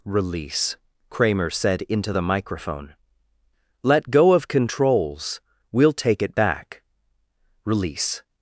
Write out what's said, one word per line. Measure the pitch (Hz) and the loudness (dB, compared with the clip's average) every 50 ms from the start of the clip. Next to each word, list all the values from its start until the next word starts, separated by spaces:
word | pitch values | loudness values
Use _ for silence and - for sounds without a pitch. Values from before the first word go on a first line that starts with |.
| _ | _
"Release!" | 104 98 104 95 90 87 85 76 69 - - - - - _ _ _ _ _ _ _ | -2 -2 -2 0 0 -6 -8 -8 -8 -6 -6 -6 -6 -8 _ _ _ _ _ _ _
Kramer | - - 123 110 101 95 87 80 | -2 0 2 2 2 0 -2 -4
said | - - - 101 92 90 - | -4 -2 -2 -2 -2 -2 -4
into | - 110 107 95 107 | -4 -4 -4 -4 -2
the | 95 92 | -2 -2
microphone. | 87 90 95 98 95 - 95 85 - 87 76 71 71 73 - _ _ _ _ _ _ _ _ _ _ _ _ _ _ _ _ _ - | 0 0 -2 -2 -4 -8 -12 -10 -8 -8 -8 -8 -12 -16 -20 _ _ _ _ _ _ _ _ _ _ _ _ _ _ _ _ _ 0
"Let | 127 143 156 - - | 2 2 2 0 2
go | 120 147 165 185 185 | 4 6 6 8 6
of | 170 - | 4 2
controls! | - - 139 123 113 - - 139 135 131 104 82 76 73 73 - - - - _ _ _ _ _ _ | 0 0 0 0 0 0 0 2 2 2 2 0 -2 -6 -10 -10 -12 -12 -12 _ _ _ _ _ _
We'll | - 120 143 156 147 | 2 4 4 4 2
take | - - 123 107 - | 2 0 0 0 0
it | 104 92 _ | -2 -4 _
back. | 107 110 95 76 - - _ - - _ _ _ _ _ _ _ _ _ _ _ _ _ _ _ _ _ | 0 0 0 0 -4 -10 _ -20 -20 _ _ _ _ _ _ _ _ _ _ _ _ _ _ _ _ _
Release." | 104 110 104 95 80 71 - - - - - _ _ _ _ | -2 -2 0 -2 -4 -6 -6 -8 -8 -8 -10 _ _ _ _